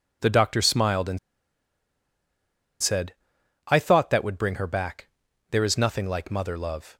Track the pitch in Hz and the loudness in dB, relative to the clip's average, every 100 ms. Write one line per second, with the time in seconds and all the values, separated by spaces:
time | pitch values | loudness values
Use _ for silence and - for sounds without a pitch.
0 | _ _ 117 113 107 117 - 123 110 95 | _ _ 2 4 2 2 0 2 0 0
1 | 95 92 _ _ _ _ _ _ _ _ | -2 -6 _ _ _ _ _ _ _ _
2 | _ _ _ _ _ _ _ _ - 98 | _ _ _ _ _ _ _ _ -4 -2
3 | 90 _ _ _ _ _ - 151 - 170 | -4 _ _ _ _ _ 0 0 4 4
4 | - 113 104 95 101 92 92 95 90 - | 4 0 0 -4 -4 -2 -4 -4 -6 -10
5 | _ _ _ _ _ 110 107 117 117 - | _ _ _ _ _ 0 0 0 0 -2
6 | 95 90 - 101 92 85 85 80 - | -4 -6 -4 -6 -4 -6 -6 -8 -12